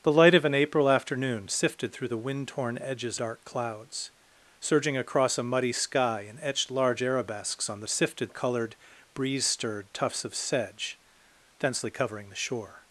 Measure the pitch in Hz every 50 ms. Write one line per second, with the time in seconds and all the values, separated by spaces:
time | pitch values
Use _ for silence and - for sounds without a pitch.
0 | - 160 147 156 165 175 175 170 147 147 139 139 143 147 - 156 139 139 139 135
1 | - - 143 127 131 131 120 107 98 87 - - - 165 - - - 107 - -
2 | 135 113 120 110 113 135 135 139 139 - - - 127 117 117 123 - 135 135 113
3 | 120 117 104 - 120 113 117 - _ - - 131 120 117 110 107 113 - - -
4 | - - _ _ _ _ _ _ _ _ _ _ - - 160 147 139 151 135 131
5 | 123 - - 143 131 123 - - 120 123 127 131 127 123 117 - - - - 139
6 | 127 120 113 104 101 104 110 151 156 143 135 - - - 127 131 131 127 120 110
7 | 127 127 131 127 117 98 107 104 101 - - - - - 107 104 110 - - -
8 | 170 - - - 123 110 - - - 127 123 120 117 110 113 _ - - - -
9 | - _ _ - 131 135 135 135 - - - - - 113 107 104 98 - - -
10 | 139 120 - - - 113 - - - - 156 131 107 95 101 - - - - _
11 | _ _ _ _ _ _ _ _ _ _ _ _ - 135 120 - - 110 - -
12 | 131 113 107 104 104 98 98 - - - 131 117 104 95 - - - _